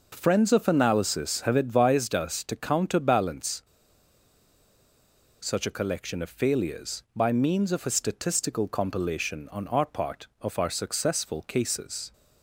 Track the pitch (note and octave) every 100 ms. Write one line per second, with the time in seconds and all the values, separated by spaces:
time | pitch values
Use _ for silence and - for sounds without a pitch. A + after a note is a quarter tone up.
0 | _ - E3+ G3 A3 A#3 - D#3 B2 G#2+
1 | G2 E2 D2 - - B2+ C3 A#2 B2 C#3
2 | A#2+ F#2+ D#2+ - - - - D3+ F#3 F3
3 | C#3 A#2 F#2 C#2+ - - _ _ _ _
4 | _ _ _ _ _ _ _ _ _ _
5 | _ _ _ _ - G#2 G#2 - G2+ F2
6 | - F2+ E2 - B2+ C#3 E2+ C#2+ D2 -
7 | _ A#2+ A#2 A#2+ C#3+ F#3+ G3 F3 C3+ -
8 | - - F3 - - A#2 G#2 - G2 F#2+
9 | F2 D#2 - D#2 C#2+ G2+ G2 C3+ D3+ -
10 | D2 - - _ G#2+ - F2 - G2 -
11 | D3+ - - D#2 - B2+ A#2 - - -
12 | - _ _ _